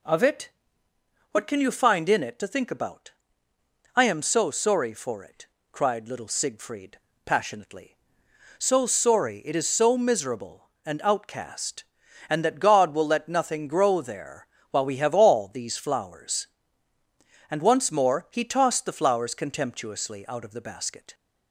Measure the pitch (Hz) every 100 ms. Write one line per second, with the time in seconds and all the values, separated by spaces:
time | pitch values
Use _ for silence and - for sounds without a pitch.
0 | - 165 254 302 - _ _ _ _ _
1 | _ _ _ 208 - 285 269 - 247 190
2 | 160 208 123 - 202 277 254 123 107 -
3 | - _ _ _ _ _ _ _ _ -
4 | 247 160 - 233 180 - 208 190 120 107
5 | - 107 87 _ - _ _ - 139 117
6 | 110 123 110 - 147 107 - 110 92 -
7 | _ _ - 139 - 107 92 95 90 _
8 | _ _ _ _ - - - 262 247 -
9 | 240 220 131 104 123 160 139 - 226 247
10 | 247 220 135 110 95 92 _ _ 160 151
11 | 202 202 - 123 80 - - - - _
12 | _ - - 156 160 151 202 202 170 147
13 | 156 156 - 170 - 156 147 165 202 180
14 | 123 98 69 73 - _ _ 143 135 131
15 | 147 175 214 123 98 127 117 - 147 131
16 | 95 80 - - - _ _ _ _ _
17 | _ _ _ _ _ 156 175 254 - 151
18 | 127 143 - 240 233 262 262 - - -
19 | 147 117 117 - 147 - 131 - 110 101
20 | - 104 98 120 110 113 113 95 - -
21 | - - _ _ _